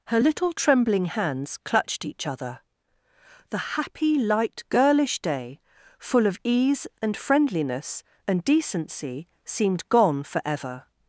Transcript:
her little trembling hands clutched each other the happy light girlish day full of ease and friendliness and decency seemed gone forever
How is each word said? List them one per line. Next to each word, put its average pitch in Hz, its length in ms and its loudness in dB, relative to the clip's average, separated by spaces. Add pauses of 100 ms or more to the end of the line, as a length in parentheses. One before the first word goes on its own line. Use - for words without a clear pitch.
her 226 140 0
little 311 360 2
trembling 233 520 2
hands 143 520 -4
clutched - 460 -2
each - 220 -10
other 131 360 -8 (880)
the 208 80 -6
happy 311 600 -2
light 220 520 0
girlish 285 500 2
day 135 400 -6 (400)
full 240 260 2
of 190 180 0
ease 254 440 2 (140)
and 214 140 -2
friendliness 170 880 0 (220)
and 185 180 0
decency 160 840 -2 (160)
seemed 190 460 -2
gone 160 340 4
forever 139 640 -6 (220)